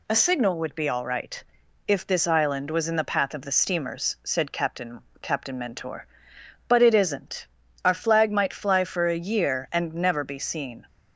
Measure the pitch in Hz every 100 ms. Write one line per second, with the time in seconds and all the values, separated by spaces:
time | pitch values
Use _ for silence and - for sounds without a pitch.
0 | - 226 - 339 208 165 160 147 151 123
1 | 127 123 - - - _ _ _ - 202
2 | - 180 175 160 151 139 143 160 156 165
3 | 151 160 139 143 147 - - 175 127 113
4 | - - - - 147 - 143 - 120 120
5 | - _ - 139 - 131 120 127 - -
6 | - _ - - - _ _ 240 240 214
7 | 180 147 - - - _ _ _ 180 180
8 | 226 220 220 208 196 - 202 190 185 175
9 | 170 170 175 226 156 131 131 170 165 165
10 | 180 151 135 139 - 160 135 117 - _
11 | _